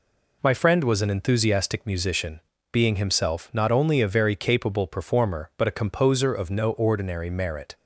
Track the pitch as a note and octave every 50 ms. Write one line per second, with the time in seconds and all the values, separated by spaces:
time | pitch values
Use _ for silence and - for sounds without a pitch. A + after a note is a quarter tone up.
0 | _ _ _ _ _ _ _ _ - C3+ B2+ - - E3 F3 F3+ D3 A#2+ A2 G2
1 | G#2 G2+ G2+ G2 - - B2 A#2 A2 G#2+ G2+ G2 - - - - _ G2+ G2 F2+
2 | F2+ F#2+ E2+ - - E2 D#2+ D#2 _ _ _ _ _ _ - A#2 A#2 A2+ G#2 F#2
3 | G#2 F#2+ - - G2 E2 E2 E2 - - - A2+ G#2+ A2 A#2 C3 D3+ D#3+ D3+ C3+
4 | A2+ G2 F#2+ A2+ G#2+ G#2+ G#2 - - - A#2+ - - A2 G2 G#2 F#2+ - - F#2
5 | E2 - B2 A#2+ A#2+ G2+ F2 D2+ D2+ - _ - A2+ A2 - - A2+ G2 - -
6 | C#3 C3+ C3+ B2 C3+ C3+ A2+ G2+ F#2+ E2 G2 G#2 A2 A2+ G#2+ - A2+ A2 A2 G2+
7 | G2 F#2 F2 E2+ E2+ F2 F2+ F#2 F#2 F2 D#2 D2 C2+ - - _ _